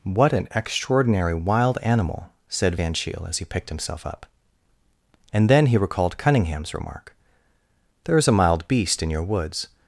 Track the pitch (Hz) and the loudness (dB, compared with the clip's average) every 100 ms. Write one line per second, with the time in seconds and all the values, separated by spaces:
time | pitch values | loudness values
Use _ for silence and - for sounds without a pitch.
0 | - 95 147 107 - 113 - - - 131 | -4 2 2 2 -2 -6 -4 -8 0 2
1 | 123 101 85 82 85 110 123 123 - 117 | 2 2 0 0 0 2 2 0 0 0
2 | 85 - - _ _ - 95 87 82 82 | 0 -4 -12 _ _ -2 -2 0 -4 -4
3 | - 82 82 82 - - - 78 - 80 | -6 -10 -8 -8 -6 -8 -6 -10 -8 -8
4 | 76 - - _ _ _ _ _ _ _ | -10 -12 -18 _ _ _ _ _ _ _
5 | _ _ _ 107 107 143 147 113 98 - | _ _ _ 2 6 6 6 2 2 0
6 | 87 - 147 139 82 76 78 - - - | -2 0 2 2 0 -4 -8 -8 -10 -12
7 | - _ _ _ _ _ _ _ _ _ | -20 _ _ _ _ _ _ _ _ _
8 | - 160 143 104 87 85 - 127 92 - | 0 2 4 4 4 2 0 0 0 -2
9 | 80 78 87 104 78 - - _ | -2 -4 -4 -4 -4 -8 -12 _